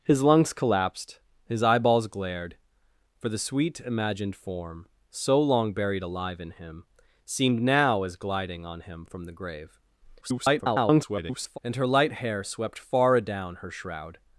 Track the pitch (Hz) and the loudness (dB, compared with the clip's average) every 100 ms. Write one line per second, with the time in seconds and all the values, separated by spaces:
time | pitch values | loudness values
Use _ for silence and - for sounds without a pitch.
0 | - 139 139 156 143 - 127 95 92 - | 4 4 8 6 4 0 0 2 0 -6
1 | - - _ _ _ 117 113 117 117 117 | -16 -18 _ _ _ 0 4 4 6 4
2 | 110 98 92 87 87 - _ _ _ _ | 2 -6 -6 -6 -10 -14 _ _ _ _
3 | _ _ 120 107 - 135 165 - 127 113 | _ _ -4 -4 -2 0 0 -2 -6 -2
4 | 107 101 101 95 - 90 85 82 - _ | -2 -2 -6 -6 -8 -8 -8 -12 -18 _
5 | _ - - 139 147 123 110 101 101 98 | _ -6 2 4 4 2 2 -2 -2 -2
6 | 90 90 92 87 82 - 82 80 - _ | -4 -6 -6 -8 -12 -12 -16 -16 -20 _
7 | _ _ - - 131 117 123 139 139 104 | _ _ -12 0 2 2 2 2 2 2
8 | 95 90 98 95 92 85 85 85 90 82 | -2 -6 -4 -4 -4 -10 -10 -12 -12 -14
9 | 82 92 87 85 92 76 76 _ _ _ | -14 -12 -14 -12 -12 -12 -16 _ _ _
10 | - - - 127 135 143 123 113 113 151 | -20 -18 -8 -2 0 2 2 2 4 4
11 | 147 101 85 127 - - 120 120 127 135 | 2 -4 -4 -8 -10 -10 -8 -2 2 4
12 | 147 117 123 104 98 - 110 - - 131 | 2 -2 -4 -4 -6 -6 -6 -6 -2 2
13 | 127 127 107 101 90 87 92 - 92 80 | 6 4 2 -6 -8 -10 -12 -12 -10 -10
14 | 80 87 _ | -12 -16 _